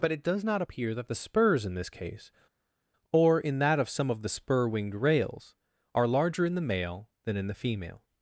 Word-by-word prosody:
But 165 Hz, -, +2 dB
it 155 Hz, -2 st, -4 dB
does 185 Hz, +4 st, 0 dB
not 210 Hz, -4 st, 0 dB
appear 120 Hz, -10 st, -4 dB
that 120 Hz, 0 st, -7 dB
the 115 Hz, -, -4 dB
spurs 140 Hz, -, +3 dB
in 90 Hz, -, -5 dB
this 90 Hz, 0 st, -6 dB
case, -, -, -12 dB, 0.8 s
or 165 Hz, 0 st, +7 dB
in 145 Hz, -3 st, -2 dB
that 145 Hz, +1 st, +4 dB
of 130 Hz, -5 st, 0 dB
some 140 Hz, -4 st, -1 dB
of 110 Hz, -2 st, -5 dB
the 105 Hz, -, -3 dB
spur 130 Hz, -3 st, 0 dB
winged 105 Hz, -3 st, -3 dB
rails, 145 Hz, +8 st, 0 dB, 0.4 s
are 120 Hz, 0 st, +4 dB
larger 165 Hz, +8 st, +2 dB
in 170 Hz, +1 st, -1 dB
the 180 Hz, -, -1 dB
male 95 Hz, -, -4 dB
than 110 Hz, -3 st, -3 dB
in 100 Hz, 0 st, -3 dB
the 105 Hz, -, -5 dB
female. 100 Hz, -6 st, -6 dB
125 Hz, 220 wpm, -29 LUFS, 105-160 Hz, 0.8 s, or